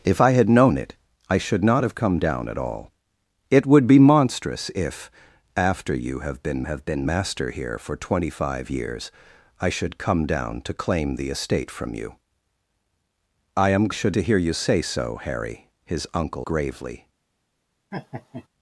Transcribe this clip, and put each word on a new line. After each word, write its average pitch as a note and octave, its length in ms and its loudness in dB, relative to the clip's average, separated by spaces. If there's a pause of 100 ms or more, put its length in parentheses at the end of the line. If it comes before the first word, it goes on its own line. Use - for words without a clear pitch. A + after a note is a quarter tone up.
If F#2+ 160 2
I C3 120 6
had B2 180 4
known A#2+ 280 6
it, - 180 -10 (340)
I F#2 80 2
should F#2 260 0
not A#2 200 2
have A2+ 120 -6
come F#2+ 220 0
down C2+ 320 -2
at A1 80 -8
all. A1+ 340 -8 (600)
It C3+ 140 6
would C#3 200 8
be C3+ 140 10
monstrous C3+ 760 4
if, - 380 -6 (440)
after F#2 380 0
you B1+ 260 -6
have C2+ 220 -8
been C#2 260 -4
have D2 200 -8
been C#2+ 240 -4
master D#2 460 -2
here A#1 260 -8
for D2+ 200 -10
twenty F2 320 -2
five C2+ 420 -6
years, A#1+ 400 -8 (500)
I F#2 80 0
should E2+ 280 -6
come E2+ 280 -2
down B1+ 360 -4
to - 120 -10
claim D2+ 440 -2
the C2+ 120 -6
estate C#2 400 -4
from B1 240 -10
you." A1 220 -10 (1400)
"I G2 140 4
am G2 180 4
should G2 260 -2
to G2+ 80 2
hear G2+ 140 2
you E2 160 0
say G2 280 0
so, A#1+ 420 -6
Harry," A1+ 460 -8 (160)
his D#2 280 -6
uncle D2+ 340 -6
gravely. C2+ 640 -6 (1500)